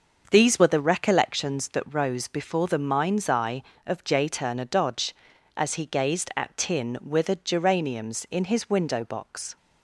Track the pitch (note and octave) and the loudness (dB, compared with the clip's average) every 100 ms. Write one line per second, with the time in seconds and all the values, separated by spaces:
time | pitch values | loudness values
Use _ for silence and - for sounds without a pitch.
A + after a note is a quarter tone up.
0 | _ _ - G3+ A#3 - E3+ D#3+ C#3+ F#3 | _ _ 4 6 6 6 6 6 2 2
1 | - F3+ - - C#3+ C#3 - - - D3 | 4 2 2 -2 -4 -4 -4 -4 -2 -2
2 | C#3 B2 - D3 - E3 F3 D#3 C#3+ C#3 | -2 -2 -6 -8 -4 -2 0 0 0 0
3 | E3 G#3 F3 B2 A2+ C3 - _ - F3 | 2 0 2 0 0 -6 -10 _ -8 -6
4 | - C#3+ D3+ - B2+ A#2+ B2 F#3+ D3 A2+ | 0 0 0 -2 -4 -4 -2 0 0 -2
5 | - - _ _ _ - D3+ - D3+ C#3+ | -8 -8 _ _ _ -4 -4 -4 -4 -2
6 | C3+ F3 - - - - - E3+ A#2+ B2 | -2 -2 -4 -6 -6 -6 -4 -2 -2 -6
7 | C#3+ D#3 E3 F#3+ - F3 F#3 F#3 D3 A#2 | -2 -2 0 -4 -2 0 2 2 -2 -4
8 | A2 A2+ - F3+ F#3 A#3 - G3+ D#3+ A#2+ | -8 -10 -6 -4 0 -2 0 0 0 -2
9 | A#2 A2 - - - - _ _ | -4 -8 -10 -14 -14 -16 _ _